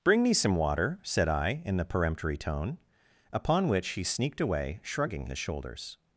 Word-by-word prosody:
"Bring 230 +3 +7
me 245 -2 +5
some 100 - +5
water!" 80 - +1
said 85 - +2
I, 80 - 0
in 95 - -1
the 85 - 0
peremptory 80 -4 -1
tone; 75 -1 -4 0.5
upon 175 +4 +2
which 95 - +1
he 95 - -4
sneaked 125 - -1
away 70 -2 -1
shrugging 70 -2 -3
his 65 +1 -8
shoulders. 65 -4 -7
85 Hz, 175 wpm, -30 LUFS, -, 0.5 s, Bring